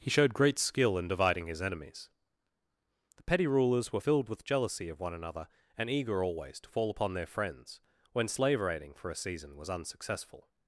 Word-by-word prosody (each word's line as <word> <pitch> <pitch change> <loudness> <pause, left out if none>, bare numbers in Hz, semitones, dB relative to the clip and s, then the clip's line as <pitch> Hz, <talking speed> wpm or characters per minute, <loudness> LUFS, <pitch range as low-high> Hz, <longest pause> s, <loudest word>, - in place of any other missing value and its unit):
He 135 - -4
showed 145 +1 +6
great 140 0 +5
skill 125 -9 +4
in 90 0 -3
dividing 90 -2 +3
his 80 +1 -7
enemies. 90 -7 -6 1.1
The - - -26
petty 180 +1 +3
rulers 125 -4 +3
were - - 0
filled 145 -5 +3
with 110 - -8
jealousy 125 -10 0
of 80 +3 -11
one 90 -1 -4
another 80 -1 -9 0.3
and 115 +2 -2
eager 115 -9 0
always 85 -3 -4
to - - -21
fall 110 -1 0
upon 105 -2 -2
their 85 -3 -4
friends, 60 - -5 0.3
when 115 -2 +1
slave 135 +4 +3
raiding 80 -6 -3
for - - -8
a - - -8
season 75 -6 -7
was 75 +5 -12
unsuccessful. 90 -3 -7
95 Hz, 190 wpm, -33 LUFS, 85-130 Hz, 1.1 s, showed